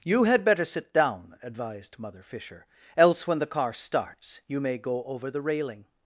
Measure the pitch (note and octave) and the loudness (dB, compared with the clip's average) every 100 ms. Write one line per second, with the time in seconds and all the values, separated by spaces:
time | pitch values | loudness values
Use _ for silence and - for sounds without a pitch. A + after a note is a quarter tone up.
0 | E3 A#3 A3+ B3 G#3+ F#3 D#3+ E3+ - D#3 | 2 4 4 4 4 2 0 -4 2 2
1 | C#3+ F#2+ F2 - B2 A2+ A#2 G#2 F#2+ - | 4 0 -14 -16 -14 -8 -8 -8 -14 -14
2 | G#2+ F#2+ - A#2 - F2 _ _ - - | -14 -14 -14 -14 -14 -18 _ _ -8 6
3 | F3 E3+ - D#3+ D3 D3+ B2 - - C#3+ | 6 6 -2 -2 -2 -2 -2 -4 -2 -2
4 | G2 - - - _ C#3 C3+ B2 B2+ B2 | -4 -12 -12 -12 _ -4 -4 -4 -4 -4
5 | B2 B2+ C3 C#3+ D3 D3+ C#3 G#2 G2+ _ | -6 -10 -6 -6 -4 -4 -4 -8 -20 _